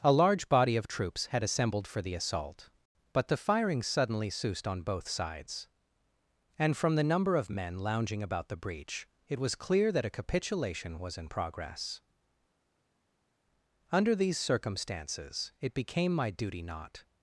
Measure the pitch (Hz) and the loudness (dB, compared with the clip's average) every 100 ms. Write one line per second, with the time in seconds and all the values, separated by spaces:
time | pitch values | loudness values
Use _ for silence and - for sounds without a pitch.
0 | 147 139 180 202 - 131 120 113 - - | 6 8 6 4 4 6 6 2 -2 -4
1 | 92 - - 123 107 - 120 104 98 113 | -2 -2 -2 0 0 2 2 0 -2 -6
2 | 90 87 - 87 73 - - _ _ _ | -4 -4 -2 -4 -6 -12 -20 _ _ _
3 | _ 131 - 147 - 214 220 139 - - | _ -2 2 0 4 2 4 0 0 0
4 | 120 107 107 - 113 92 107 92 87 92 | 2 0 -2 -2 -4 -2 -4 -4 -2 -4
5 | - - 82 78 73 - - _ _ _ | -4 -4 -4 -6 -10 -12 -12 _ _ _
6 | _ _ _ _ _ - 156 147 165 156 | _ _ _ _ _ 0 0 4 4 4
7 | 151 170 190 170 113 101 87 92 104 110 | 4 4 4 2 2 -4 -4 -4 -2 0
8 | 113 104 101 92 - 90 101 80 - - | 0 -2 -2 -4 -4 -8 -6 -8 -10 -12
9 | - _ _ 131 131 - - 190 214 170 | -12 _ _ -4 -2 -4 2 2 4 2
10 | 110 - - 180 - 196 110 85 90 82 | -2 -6 -2 -2 0 -2 -2 -4 -8 -8
11 | 90 87 80 - 85 87 78 - - - | -8 -8 -6 -4 -4 -6 -10 -8 -10 -10
12 | _ _ _ _ _ _ _ _ _ _ | _ _ _ _ _ _ _ _ _ _
13 | _ _ _ _ _ _ _ _ _ 180 | _ _ _ _ _ _ _ _ _ 4
14 | 214 208 190 170 - 120 104 98 - 90 | 4 4 2 2 2 2 0 -4 -4 -6
15 | 76 - 73 - - _ 131 - 120 165 | -6 -8 -8 -8 -8 _ -4 -4 -2 0
16 | 180 170 117 92 104 90 85 80 80 - | 2 2 -2 -2 -6 -4 -8 -10 -12 -18
17 | _ _ | _ _